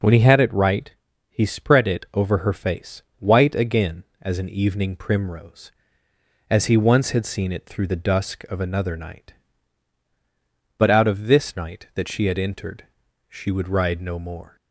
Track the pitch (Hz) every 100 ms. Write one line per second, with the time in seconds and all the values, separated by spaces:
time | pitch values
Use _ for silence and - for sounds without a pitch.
0 | 107 113 123 135 131 98 95 98 - _
1 | _ _ _ - 107 - - 139 107 87
2 | - 101 98 98 101 95 95 87 - -
3 | _ _ 101 113 143 101 120 113 92 85
4 | - _ 92 92 92 98 101 98 95 95
5 | - 101 95 82 87 - - _ _ _
6 | _ _ _ _ _ 110 - 113 107 123
7 | 131 123 107 - 92 87 _ - 92 87
8 | 92 95 - - - 92 92 95 92 82
9 | 80 80 - _ _ _ _ _ _ _
10 | _ _ _ _ _ _ _ _ 107 107
11 | 110 98 107 143 - 95 82 - - -
12 | 92 - 101 92 95 95 92 - _ _
13 | _ _ _ - - 95 90 98 90 85
14 | 90 87 87 85 - _ _